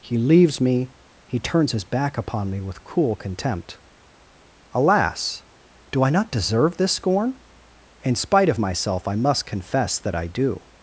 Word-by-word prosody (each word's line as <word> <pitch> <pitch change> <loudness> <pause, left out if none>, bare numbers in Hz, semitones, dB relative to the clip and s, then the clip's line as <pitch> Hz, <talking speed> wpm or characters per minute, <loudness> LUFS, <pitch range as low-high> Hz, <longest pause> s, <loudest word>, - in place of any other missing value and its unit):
he 120 - -4
leaves 160 +5 +6
me, 125 0 +1 0.3
he 125 - -3
turns 150 +3 +1
his 110 -3 -3
back 135 +7 -3
upon 105 -3 -4
me 95 +1 -5
with 95 -1 -10
cool 150 -12 0
contempt! 95 -3 -6 1.0
Alas! - - +2 0.5
do 130 - +2
I 130 - +4
not 195 +9 +1
deserve 115 - +1
this 185 0 +3
scorn? 205 +8 0 0.7
In 125 -2 0
spite 195 - +4
of 155 - +2
myself 95 -3 -2
I 100 - -3
must 135 +3 +1
confess 105 +6 -2
that 105 -5 -5
I 85 0 -4
do. 130 +6 -2
125 Hz, 160 wpm, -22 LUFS, 105-155 Hz, 1.0 s, leaves